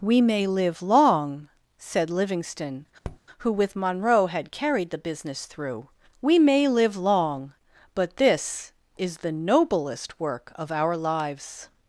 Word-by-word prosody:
"We 230 Hz, +4 st, +5 dB
may 215 Hz, -5 st, +3 dB
live 185 Hz, -3 st, -1 dB
long," 180 Hz, -, +4 dB, 0.3 s
said 165 Hz, -, -2 dB
Livingston, 170 Hz, -6 st, -5 dB, 0.5 s
who 235 Hz, -, 0 dB
with 200 Hz, -1 st, 0 dB
Monroe 195 Hz, +2 st, +2 dB
had 170 Hz, -1 st, -6 dB
carried 265 Hz, -12 st, -2 dB
the 160 Hz, 0 st, -9 dB
business 155 Hz, -3 st, -7 dB
through, 135 Hz, -5 st, -10 dB, 0.3 s
"we 320 Hz, +6 st, +5 dB
may 285 Hz, -2 st, +6 dB
live 230 Hz, -5 st, +3 dB
long, 160 Hz, -8 st, 0 dB, 0.4 s
but 180 Hz, -2 st, -2 dB
this 265 Hz, 0 st, +1 dB, 0.2 s
is 175 Hz, -3 st, -6 dB
the 165 Hz, -, -2 dB
noblest 170 Hz, -, 0 dB
work 135 Hz, -7 st, -6 dB
of 160 Hz, -1 st, -10 dB
our 160 Hz, +2 st, 0 dB
lives. 160 Hz, -3 st, -5 dB
180 Hz, 135 wpm, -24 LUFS, 155-215 Hz, 0.5 s, may